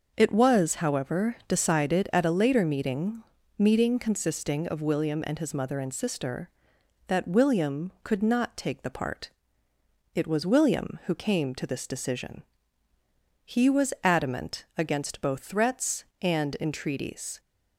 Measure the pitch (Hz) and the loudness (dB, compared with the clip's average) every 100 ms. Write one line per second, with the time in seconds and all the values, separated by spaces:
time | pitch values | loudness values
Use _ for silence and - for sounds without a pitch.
0 | _ - 220 208 262 240 160 - 160 143 | _ 2 4 6 6 6 2 0 0 0
1 | 135 165 220 240 _ 180 - 160 147 170 | -2 -2 -2 -4 _ 0 2 2 2 2
2 | 202 180 165 175 233 262 165 139 139 131 | 2 2 2 2 4 4 2 0 -2 -2
3 | 185 226 _ _ _ - 208 220 233 247 | -4 -6 _ _ _ 2 4 6 4 2
4 | 226 202 165 - - 147 170 156 151 147 | 0 0 -2 -4 -4 -2 -2 -2 0 0
5 | 151 151 - 151 160 143 131 139 131 - | 0 -2 -4 -6 -6 -4 -4 -4 -6 -6
6 | 247 - 135 123 170 _ _ _ _ _ | -6 -4 -6 -6 -10 _ _ _ _ _
7 | - 185 - 190 285 220 147 139 180 _ | -2 -2 2 4 4 2 0 -2 -8 _
8 | - 202 214 240 233 - 156 131 131 - | -4 0 2 0 -2 -6 -8 -6 -10 -6
9 | - - - _ _ _ _ _ _ _ | -6 -6 -14 _ _ _ _ _ _ _
10 | _ - 160 156 175 262 302 170 - 156 | _ -4 -2 -2 4 4 4 2 -4 -8
11 | - 170 - 190 135 131 156 127 - 131 | -6 -4 0 0 0 -4 -6 -6 -6 -6
12 | - 123 - - - _ _ _ _ _ | -4 -6 -8 -14 -20 _ _ _ _ _
13 | _ _ _ _ - 240 262 277 269 - | _ _ _ _ -6 2 4 4 0 0
14 | 185 170 139 123 - - - - 156 143 | 2 2 2 -4 -8 -12 -10 -6 -2 -2
15 | 143 - 143 135 - 190 233 254 - - | -4 -4 -4 -4 -4 0 0 0 -6 -6
16 | - _ 185 165 143 135 156 147 151 135 | -10 _ 0 0 0 -2 -4 -4 -6 -4
17 | 113 - - - _ _ _ | -8 -10 -12 -14 _ _ _